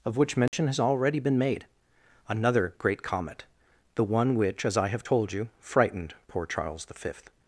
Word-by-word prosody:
of 110 +2 -3
which 145 -1 +3
mention 130 +6 +3
has 135 - -1
already 135 +2 +3
been 140 -2 +2
made. 130 +1 0 0.6
Another 110 -4 +2
great - - 0
Comet - - -5 0.5
the 115 - +3
one 115 +5 +2
which, 105 -4 0
as 115 - 0
I 100 - +4
have 120 +3 -4
told 115 -7 +1
you, 105 +4 -4
frightened 95 - +1
poor - - -4
Charles 80 0 -5
V. - - -10
120 Hz, 175 wpm, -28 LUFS, 105-135 Hz, 0.6 s, I